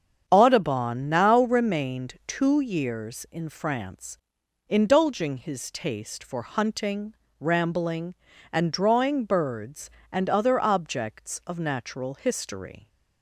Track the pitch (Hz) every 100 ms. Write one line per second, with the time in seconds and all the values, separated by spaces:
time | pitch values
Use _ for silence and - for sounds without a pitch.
0 | _ _ _ 190 247 285 156 131 120 120
1 | 139 165 202 240 247 240 233 160 135 127
2 | 127 - - - 269 294 262 175 127 113
3 | 110 - - - 160 - 160 131 92 90
4 | - - _ _ _ _ _ 214 214 285
5 | 320 - 156 127 165 131 - - 165 107
6 | 107 - - 123 - - 214 - 208 202
7 | 214 _ _ _ 143 170 170 175 170 165
8 | 170 - _ - - 160 170 147 202 233
9 | 262 294 220 190 143 117 107 151 - -
10 | _ 185 190 202 240 247 214 196 156 135
11 | 110 - - - - 170 160 131 - 135
12 | 127 135 254 - - 98 92 - _ _
13 | _ _